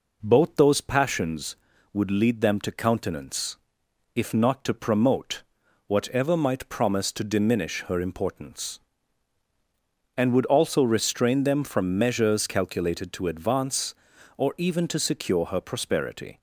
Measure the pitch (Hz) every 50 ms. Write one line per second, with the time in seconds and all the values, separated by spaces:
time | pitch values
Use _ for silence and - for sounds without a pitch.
0 | _ _ _ _ 110 107 117 131 165 170 _ - 147 143 143 - - - 120 139
1 | 139 120 - - 95 82 80 76 67 - - _ _ _ _ _ _ _ - 101
2 | 101 95 98 101 110 120 120 110 110 107 104 101 - 107 - - - 113 117 110
3 | - 101 82 71 69 65 - - - - - _ _ _ _ _ _ _ _ _
4 | _ _ _ 120 113 - - 110 113 123 131 - _ - 117 - - - 110 104
5 | 113 135 117 76 - _ - - _ _ _ _ _ _ _ _ _ _ 101 101
6 | - - - 123 135 151 175 165 151 131 131 131 - _ - - 123 101 98 98
7 | 98 - - - 107 104 107 104 104 110 120 107 80 80 - - - - 92 87
8 | 87 92 - - 101 90 - _ 76 65 - - - - - - _ _ _ _
9 | _ _ _ _ _ _ _ _ _ _ _ _ _ _ _ _ _ _ _ _
10 | _ _ _ - 127 127 120 131 127 - 143 143 165 - - 156 135 117 110 104
11 | - - - - 123 120 131 139 135 139 139 147 139 - - 107 92 90 92 98
12 | 117 123 117 117 113 107 107 104 - - - 98 92 - - 98 87 87 85 -
13 | 98 90 - - 95 85 80 80 80 107 127 135 131 135 - - - - - _
14 | _ _ _ - - - _ - 131 139 - - 175 180 156 175 175 156 - 156
15 | - - 151 _ - - 95 85 82 - 95 90 - - - 120 - _ 101 80
16 | 69 60 57 - - 50 - _